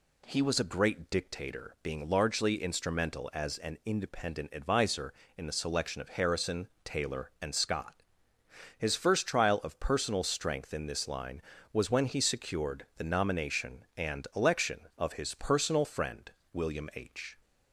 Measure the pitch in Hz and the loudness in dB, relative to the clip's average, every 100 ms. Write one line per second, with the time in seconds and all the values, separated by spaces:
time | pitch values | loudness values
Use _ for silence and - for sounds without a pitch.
0 | _ _ - 139 139 127 92 87 107 - | _ _ -2 2 2 2 0 4 4 4
1 | 80 95 - - 71 67 - - 82 78 | 0 -2 -2 -8 -8 -8 -12 -8 -6 -4
2 | 76 92 110 - 107 107 87 - 87 82 | 2 4 4 4 2 2 0 -2 0 0
3 | 82 80 - 80 76 - 82 80 - 107 | 0 -2 -6 -4 -4 -4 -8 -6 -4 -2
4 | 95 - 85 78 73 76 73 113 107 - | -4 -6 -6 -6 -6 -8 2 4 4 0
5 | 67 - - - 78 - 85 82 80 - | -6 -12 -20 -8 -6 -4 0 0 0 -6
6 | 69 - 90 85 - 87 90 _ - 78 | -8 0 2 2 0 -4 -6 _ -6 -4
7 | 71 65 - _ 76 - - 80 - - | -2 -4 -8 _ -6 -2 -2 -2 -4 -18
8 | _ _ _ _ _ - - - 110 - | _ _ _ _ _ -20 -20 -2 0 2
9 | 175 185 - 127 110 104 - - - 139 | 4 4 2 4 6 4 0 -2 0 2
10 | - 98 85 - 85 67 - 80 73 71 | 2 0 0 -2 -2 -4 -4 -6 -4 -4
11 | - 69 64 69 - - - 107 101 123 | -4 -6 -6 -12 -16 -20 -2 2 4 4
12 | 135 139 - 123 - 85 73 69 - - | 4 2 0 0 -4 -2 -2 -4 -12 -8
13 | 80 90 98 90 73 - 62 64 - - | 0 2 2 2 0 -4 -6 -14 -16 -6
14 | 80 71 - 98 135 175 - - - - | -4 -4 -6 2 2 2 -2 -6 -12 -4
15 | 82 - 76 - - 143 - 156 147 - | -4 -2 -8 -8 0 2 4 2 0 -2
16 | 71 57 - _ _ 85 80 73 76 - | -4 -4 -16 _ _ -2 -2 -2 -8 -10
17 | 62 - - - _ _ _ | -14 -14 -14 -16 _ _ _